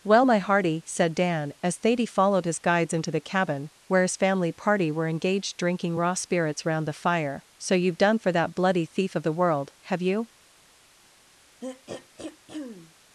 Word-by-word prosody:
"Well, 220 +5 +7
my 240 -5 +6
hearty," 185 -5 +1
said 170 -4 0
Dan, 160 -5 -1
as 180 -1 -1
Thady 235 0 +1
followed 195 -3 +2
his 165 -1 -1
guides 170 -2 +1
into 165 0 -3
the 160 - -1
cabin, 155 -4 -2 0.2
where 185 -1 +4
his 185 - +1
family 190 -4 +1
party 200 -4 +1
were 160 +1 -2
engaged 185 +5 -2
drinking 175 -1 -2
raw 170 +1 0
spirits 170 -5 -2
round 160 -2 -1
the 155 - -4
fire, 155 -4 -2
"so - - -1
you've 180 -2 +1
done 215 +3 +4
for 190 - +1
that 170 -1 0
bloody 180 -2 +1
thief 190 +3 -4
of 170 - -3
the 165 - 0
world, 155 -4 0
have 185 -3 -4
you? 200 +5 -1
180 Hz, 170 wpm, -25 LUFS, 160-190 Hz, 0.2 s, Well